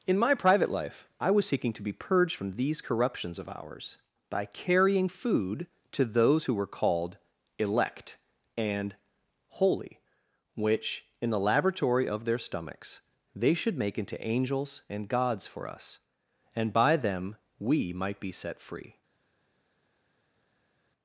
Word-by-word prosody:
In 185 Hz, +1 st, +4 dB
my 235 Hz, +7 st, +6 dB
private 195 Hz, -6 st, +5 dB
life -, -, -6 dB
I -, -, +1 dB
was 205 Hz, 0 st, +5 dB
seeking 125 Hz, -4 st, 0 dB
to -, -, -11 dB
be 105 Hz, -, -3 dB
purged 180 Hz, -, +2 dB
from 100 Hz, -1 st, -5 dB
these 140 Hz, +8 st, -1 dB
corruptions 115 Hz, -7 st, -1 dB
of -, -, -9 dB
ours -, -, -10 dB, 0.3 s
by 100 Hz, -, -2 dB
carrying 185 Hz, -, +3 dB
food 175 Hz, -, -1 dB, 0.3 s
to 135 Hz, -, +3 dB
those 120 Hz, +7 st, +4 dB
who 130 Hz, -, +1 dB
were 100 Hz, -2 st, -1 dB
called 85 Hz, 0 st, -1 dB, 0.4 s
"elect" 105 Hz, -1 st, -1 dB, 0.4 s
and 100 Hz, -2 st, -2 dB, 0.5 s
"holy," -, -, 0 dB, 0.5 s
which, 110 Hz, +1 st, 0 dB, 0.2 s
in 120 Hz, -, 0 dB
the 105 Hz, -3 st, +1 dB
laboratory 130 Hz, -, +3 dB
of 105 Hz, +2 st, -4 dB
their 115 Hz, +1 st, +2 dB
stomachs, 85 Hz, -8 st, -8 dB, 0.3 s
they 120 Hz, +11 st, +3 dB
should 225 Hz, +6 st, -1 dB
make 100 Hz, -1 st, -2 dB
into 105 Hz, -4 st, -5 dB
angels 135 Hz, +4 st, -2 dB
and 105 Hz, 0 st, -7 dB
gods 125 Hz, -4 st, 0 dB
for -, -, -9 dB
us, -, -, -12 dB, 0.6 s
and 110 Hz, -2 st, -1 dB
by 135 Hz, +8 st, +7 dB
them 100 Hz, -, -3 dB, 0.2 s
we 90 Hz, 0 st, +1 dB
might 95 Hz, +2 st, -4 dB
be 95 Hz, -2 st, -6 dB
set -, -, -7 dB
free. -, -, -13 dB
115 Hz, 145 wpm, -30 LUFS, 100-155 Hz, 0.6 s, by